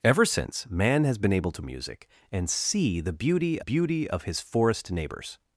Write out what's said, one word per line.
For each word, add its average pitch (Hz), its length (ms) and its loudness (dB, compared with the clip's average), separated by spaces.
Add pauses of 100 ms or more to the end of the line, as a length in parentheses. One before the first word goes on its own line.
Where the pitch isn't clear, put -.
Ever 160 220 6
since, - 420 -4
man 110 360 4
has 131 160 0
been 101 140 4
able 90 180 2
to - 100 -10
music 64 480 -10 (240)
and 90 160 -2
see 110 540 0
the 87 100 -2
beauty 160 480 0
beauty 156 500 0
of - 160 -4
his 87 160 -6
forest 113 500 0
neighbors. 82 480 -6 (200)